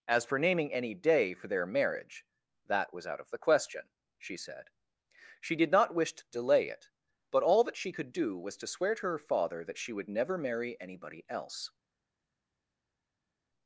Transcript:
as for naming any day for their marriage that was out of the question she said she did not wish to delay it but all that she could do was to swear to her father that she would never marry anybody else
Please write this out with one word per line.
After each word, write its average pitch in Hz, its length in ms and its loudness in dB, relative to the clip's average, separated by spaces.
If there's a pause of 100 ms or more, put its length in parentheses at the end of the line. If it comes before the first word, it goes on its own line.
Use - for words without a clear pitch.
as 120 180 2
for 135 140 0
naming 160 340 2
any 120 220 -4
day 110 380 2
for - 140 -14
their 92 180 0
marriage 98 640 -4 (380)
that 101 280 0
was 87 120 -10
out 80 140 -6
of - 100 -16
the 117 80 -8
question - 520 2 (280)
she - 180 -10
said 67 340 -14 (680)
she - 160 -6
did 156 160 4
not 202 220 6
wish 165 200 0
to - 180 -20
delay 123 380 4
it - 200 -12 (400)
but 131 140 4
all 190 200 6
that - 140 -2
she 190 140 -6
could 131 200 -8
do 120 260 -2
was 95 200 -8
to - 100 -8
swear 208 280 -2
to 220 80 -12
her 170 160 -2
father 85 440 0
that - 140 -8
she - 160 -6
would 98 160 -6
never 127 300 -2
marry 120 420 -4
anybody 85 480 -14
else - 440 -8 (1900)